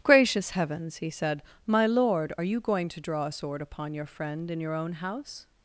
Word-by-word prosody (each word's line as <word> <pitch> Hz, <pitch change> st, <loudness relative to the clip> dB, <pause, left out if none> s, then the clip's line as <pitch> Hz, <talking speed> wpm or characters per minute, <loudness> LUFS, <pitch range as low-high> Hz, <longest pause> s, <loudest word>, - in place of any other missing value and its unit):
"Gracious 255 Hz, -9 st, +8 dB
heavens!" 165 Hz, -2 st, -3 dB
he 160 Hz, 0 st, -5 dB
said, 150 Hz, -1 st, -2 dB, 0.2 s
"my 220 Hz, 0 st, +6 dB
lord, 220 Hz, -9 st, +3 dB
are 170 Hz, -, -2 dB
you 225 Hz, +6 st, 0 dB
going 205 Hz, -6 st, +1 dB
to 165 Hz, 0 st, -9 dB
draw 150 Hz, -2 st, -2 dB
a 150 Hz, -, -6 dB
sword 145 Hz, 0 st, -6 dB
upon 150 Hz, 0 st, -8 dB
your 150 Hz, 0 st, -5 dB
friend 155 Hz, +3 st, -7 dB
in 165 Hz, -1 st, -4 dB
your 160 Hz, 0 st, -3 dB
own 160 Hz, +2 st, -3 dB
house? 185 Hz, -, -7 dB
165 Hz, 210 wpm, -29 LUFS, 150-205 Hz, 0.2 s, Gracious